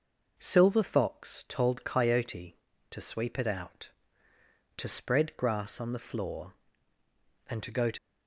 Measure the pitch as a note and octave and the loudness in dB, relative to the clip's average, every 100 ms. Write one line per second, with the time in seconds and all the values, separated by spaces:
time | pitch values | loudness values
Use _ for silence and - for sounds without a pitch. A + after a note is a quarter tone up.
0 | _ _ _ _ - F3+ F#3+ G#3+ - C#3+ | _ _ _ _ 4 8 8 6 2 2
1 | A2 - - - - - B2 B2 - C3 | 2 -4 -8 -8 -8 0 0 0 -2 2
2 | A#2+ A#2+ A#2 F2+ F2 _ _ _ _ - | 4 2 0 -8 -12 _ _ _ _ -8
3 | - - A#2+ - A#2 F#2+ F2 _ - _ | -6 -4 -4 -2 -2 -4 -8 _ -20 _
4 | _ _ _ _ _ _ _ - A#2 - | _ _ _ _ _ _ _ -10 -6 -6
5 | - B2+ D#3 - B2 G#2+ G2 - A#2 B2 | 2 2 2 0 -2 0 -4 -6 -6 -6
6 | - A2+ F2+ D#2+ F2 - _ _ _ _ | -4 -4 -4 -6 -10 -18 _ _ _ _
7 | _ _ _ _ - A2+ G#2+ A2+ A#2+ - | _ _ _ _ -8 -8 -4 -2 -2 -2
8 | _ _ | _ _